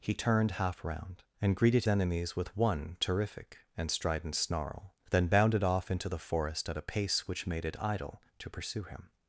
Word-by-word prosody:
He 105 - -1
turned 110 -2 +3
half 95 -1 -2
round, 90 +2 -8 0.2
and 100 -2 +3
greeted 115 +3 +5
enemies 90 -4 +1
with 90 +1 -4
one 90 -7 0
terrific 100 +3 -1 0.2
and 80 -1 -4
strident 80 -3 -1
snarl, 95 +1 -2 0.2
then 90 -2 +4
bounded 105 +3 +5
off 95 0 +1
into 95 +1 -2
the 90 -3 -4
forest 80 0 -2
at 80 - -4
a - - -5
pace 100 +5 0
which 90 0 -4
made 80 -2 -3
it 80 - -5
idle 105 -1 -4 0.2
to - - -11
pursue - - -5
him. - - -15
90 Hz, 185 wpm, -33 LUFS, 85-105 Hz, 0.2 s, greeted